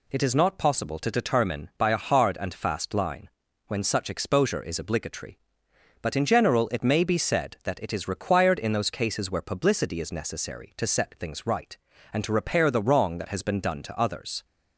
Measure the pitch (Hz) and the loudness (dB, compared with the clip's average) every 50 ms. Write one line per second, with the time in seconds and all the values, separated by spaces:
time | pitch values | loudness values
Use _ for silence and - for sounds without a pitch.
0 | _ _ - 131 143 127 117 143 170 190 - - - 147 139 - - 76 78 80 | _ _ -2 0 0 2 2 2 2 2 0 2 2 4 4 4 2 0 -6 -4
1 | - 113 107 123 - - - 127 113 92 78 73 78 - _ _ 117 110 110 107 | -4 -2 -2 -2 -2 0 2 2 2 2 -2 -6 -8 -14 _ _ 2 2 2 0
2 | - - 139 135 120 101 90 - 98 92 - - - 92 78 78 - - - 104 | 0 2 4 4 4 4 2 -2 -6 -8 -6 -4 -2 -2 -2 -2 -6 -2 -2 -2
3 | 95 82 71 67 - - _ _ _ _ _ _ _ _ 107 101 98 - - 127 | -2 -2 -4 -10 -14 -20 _ _ _ _ _ _ _ _ -6 -2 -2 0 0 0
4 | - - 98 - - - 135 143 139 123 - 73 - 78 85 - 80 90 113 110 | -2 -4 -8 -8 -2 2 2 2 2 2 0 -6 -6 -6 -6 -6 -2 -2 -2 -2
5 | - 78 - - - - - _ _ _ _ _ _ _ _ _ _ _ _ _ | -2 -4 -12 -10 -14 -16 -18 _ _ _ _ _ _ _ _ _ _ _ _ _
6 | - 113 - 135 143 - 226 240 226 180 127 117 117 - 123 117 - 123 139 165 | -6 -2 0 0 2 4 6 6 6 6 4 4 2 2 -2 0 2 2 4 4
7 | 180 170 180 165 - - - 90 71 69 - _ _ 98 90 - - - - 98 | 2 2 0 0 0 0 0 0 -2 -4 -12 _ _ -6 -6 -6 -6 -6 -6 -4
8 | - - 92 _ - - 180 180 185 185 185 - 110 107 107 104 101 - - - | -2 -4 -6 _ 2 4 4 6 6 4 2 2 0 0 0 0 0 -2 -2 -2
9 | 120 113 - - 101 92 92 82 - - 98 92 - 190 214 - - 92 90 82 | -2 -2 -2 -4 -4 -2 -4 -4 -4 -4 -6 0 2 0 2 2 -2 -4 -2 -6
10 | 78 - 87 80 - - - 80 - - 60 60 - - _ - 117 107 - - | -6 -6 -6 -8 -8 -6 -6 -6 -6 -8 -8 -12 -16 -16 _ -4 -2 0 0 0
11 | - _ - _ - 80 73 - - 113 110 90 - _ - _ _ _ _ _ | -2 _ -6 _ -10 -8 -8 -6 -2 -2 -2 -2 -4 _ -20 _ _ _ _ _
12 | - - - 110 104 - 107 110 - - - 170 165 147 120 113 101 117 143 139 | -20 -6 -4 -4 -2 0 -2 -2 -2 0 0 2 2 4 2 2 2 4 4 4
13 | 107 87 85 85 87 - 101 92 - 104 101 98 - 92 78 73 73 - - - | 2 0 -2 -6 -6 -6 -6 -4 -2 -2 -2 -2 -2 -2 -4 -4 -8 -10 -2 -2
14 | 117 104 85 - - - - - _ _ _ _ _ _ _ | -2 -2 -2 -8 -10 -10 -10 -10 _ _ _ _ _ _ _